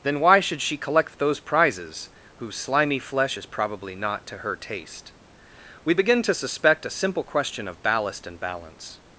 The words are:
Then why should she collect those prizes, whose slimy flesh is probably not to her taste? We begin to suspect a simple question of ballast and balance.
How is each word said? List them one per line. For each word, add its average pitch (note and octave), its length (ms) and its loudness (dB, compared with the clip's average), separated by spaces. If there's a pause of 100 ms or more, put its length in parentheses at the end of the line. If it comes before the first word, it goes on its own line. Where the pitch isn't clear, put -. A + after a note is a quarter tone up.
Then C#3+ 160 0
why F3+ 200 8
should E3 220 -2
she - 160 -4
collect D#3 420 0
those C#3+ 200 2
prizes, G2 680 0 (280)
whose A2 200 -10
slimy C#3+ 420 0
flesh C3+ 380 -2
is G2 100 -10
probably G2 500 -6
not G#2 320 -6
to G2+ 120 -12
her G2+ 160 -4
taste? - 580 -12 (720)
We D#3+ 100 2
begin A3+ 300 4
to G3 100 2
suspect - 520 2
a C#3+ 40 -4
simple - 340 -2
question C3+ 440 -4
of F2 140 -10
ballast G#2+ 460 0
and F2 120 -12
balance. E2+ 600 -10 (180)